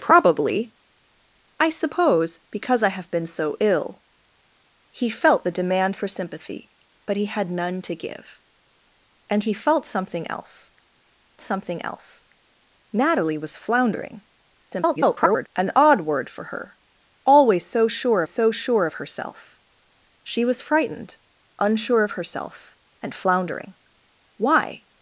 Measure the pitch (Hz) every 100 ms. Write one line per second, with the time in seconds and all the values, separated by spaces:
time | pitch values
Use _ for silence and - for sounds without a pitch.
0 | - 339 180 165 139 110 240 _ _ _
1 | _ _ _ _ _ _ 320 - 294 -
2 | 311 170 165 - _ 202 - 247 208 190
3 | 175 170 165 - 156 - 214 165 - -
4 | _ _ _ _ _ _ _ _ _ -
5 | 240 - 320 208 185 175 180 185 190 196
6 | 202 - 175 160 - - _ _ _ _
7 | - 202 202 214 180 175 175 185 - 165
8 | - - - - _ _ _ _ _ _
9 | _ _ _ 208 214 208 - 311 - 202
10 | 185 170 - - - - - _ _ _
11 | _ _ _ _ - 196 190 170 - -
12 | - - _ _ _ _ _ _ _ 208
13 | 294 311 160 156 151 - - 240 247 175
14 | - 214 _ _ _ _ _ 185 330 254
15 | 247 - - 214 - - 190 - 302 247
16 | 156 139 - - - - - _ _ _
17 | _ _ - 285 254 180 - 233 226 -
18 | 247 208 160 - 226 220 - 226 165 -
19 | 143 - - - - _ _ _ _ _
20 | _ _ - - 240 247 - 311 262 -
21 | - - _ _ _ - 208 220 220 240
22 | 208 - 170 - - - - _ _ _
23 | 143 - 185 185 180 - - - _ _
24 | _ _ _ _ 226 320 - - _ _